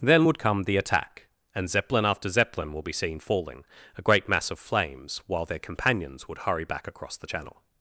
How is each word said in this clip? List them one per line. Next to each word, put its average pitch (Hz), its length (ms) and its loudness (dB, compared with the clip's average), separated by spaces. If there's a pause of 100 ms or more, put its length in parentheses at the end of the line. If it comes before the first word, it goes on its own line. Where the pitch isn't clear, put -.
Then 160 240 6
would 160 160 4
come 101 240 2
the 98 140 2
attack - 520 -2 (260)
and 92 140 -2
Zeppelin 104 360 2
after 101 240 0
Zeppelin 87 440 0
will 76 80 -6
be 82 120 -8
seen 80 260 -4
falling, 76 460 -2 (320)
a - 40 -12
great 104 280 4
mass 92 220 0
of 95 80 -8
flames, 73 680 -4
while 85 180 -2
their 82 140 -6
companions 87 680 -2
would 82 100 -12
hurry 82 240 -2
back - 240 -8
across - 300 -12
the - 100 -16
Channel. - 380 -10 (180)